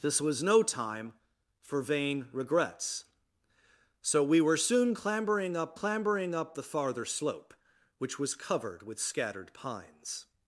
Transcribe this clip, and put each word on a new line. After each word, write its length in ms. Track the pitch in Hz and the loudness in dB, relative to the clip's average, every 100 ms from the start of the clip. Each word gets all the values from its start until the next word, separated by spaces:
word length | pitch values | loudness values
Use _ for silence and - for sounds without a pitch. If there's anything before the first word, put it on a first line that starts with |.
This 180 | 147 - | 2 2
was 220 | 151 131 | 0 0
no 220 | 180 220 | 4 4
time 500 | - - 113 110 113 - _ _ _ _ | 4 -2 -4 -6 -10 -14 _ _ _ _
for 240 | - 143 | -4 -4
vain 440 | 131 147 143 139 123 | 0 0 0 -2 -4
regrets, 720 | 127 127 165 120 - - - - _ _ _ _ _ _ _ _ _ | -8 0 2 2 -2 -8 -8 -12 _ _ _ _ _ _ _ _ _
so 220 | - 151 | 0 2
we 180 | 143 165 | 6 6
were 160 | 156 151 | 6 4
soon 380 | - 247 247 | 4 4 4
clambering 600 | 220 202 214 214 208 185 | 2 -2 -2 0 0 0
up 220 | 170 160 | -2 -4
clambering 600 | - 202 214 208 202 185 | -4 -2 0 0 0 0
up 220 | 165 160 | -2 -4
the 80 | - | -8
farther 420 | - 156 135 123 | -4 -2 0 -2
slope, 480 | 107 - 151 82 - - _ _ _ _ | -4 -2 -2 -2 -12 -20 _ _ _ _
which 180 | 127 - | -6 -2
was 200 | 139 - | -4 -4
covered 460 | - 170 107 87 | -2 -2 -2 -10
with 180 | 101 110 | -12 -6
scattered 520 | - - 113 98 92 | -4 -2 -2 -4 -14
pines. 760 | - 135 107 85 - - - - _ | -12 -10 -8 -12 -16 -12 -12 -14 _